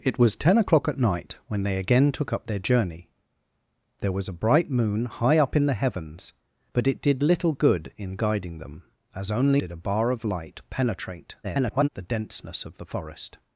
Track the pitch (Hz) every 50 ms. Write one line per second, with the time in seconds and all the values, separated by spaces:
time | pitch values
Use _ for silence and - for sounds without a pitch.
0 | - 131 - - 123 113 - _ - 151 196 233 214 - 170 147 - - - 139
1 | 127 104 87 87 - - - - _ _ 110 101 98 101 95 95 95 - 120 127
2 | 139 143 135 - 143 - 117 - _ - 107 101 95 - 123 123 104 90 80 82
3 | - _ _ _ _ _ _ _ _ _ _ _ _ _ _ _ _ _ _ _
4 | - 98 92 98 95 - 87 85 - 110 127 165 165 - 131 123 117 107 101 107
5 | 120 117 - - 117 127 156 160 147 - - 151 143 143 127 98 139 127 - 92
6 | 80 76 78 82 - - _ _ _ _ _ _ _ _ _ 117 107 135 135 -
7 | - 143 139 127 143 156 175 - - 170 147 - - 139 101 85 80 - _ -
8 | 101 92 95 95 110 107 107 104 92 87 85 80 71 71 73 82 - _ _ _
9 | _ _ _ 95 98 92 107 117 135 143 139 143 - 80 85 85 - 101 101 107
10 | 113 120 127 117 - 110 98 85 82 82 _ - - _ - - 131 120 95 -
11 | - - 90 85 - - - _ - 101 87 - 127 107 - - - 143 _ -
12 | 92 _ 117 110 110 107 - - - - - - - 82 85 - 87 - - 104
13 | 80 78 - - - - - _ _ _ _